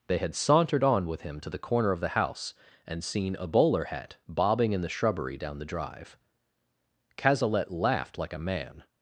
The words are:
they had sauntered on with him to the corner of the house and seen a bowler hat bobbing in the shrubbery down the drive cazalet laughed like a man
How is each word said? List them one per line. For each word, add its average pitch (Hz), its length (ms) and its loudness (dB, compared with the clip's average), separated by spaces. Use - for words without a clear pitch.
they 90 100 2
had 85 180 -2
sauntered 151 480 4
on 110 240 4
with 80 140 -6
him 76 200 -8
to - 80 -10
the - 100 -8
corner 117 320 0
of 87 80 0
the 85 100 -2
house - 440 -2
and 85 160 -6
seen 95 320 -2
a 90 120 -6
bowler 107 380 4
hat - 320 -10
bobbing 107 440 2
in 92 100 0
the 82 80 -2
shrubbery 76 480 -2
down 71 220 -8
the 76 60 -6
drive - 520 -8
cazalet 120 520 4
laughed 95 480 0
like 80 160 -4
a 78 60 -8
man 80 460 -6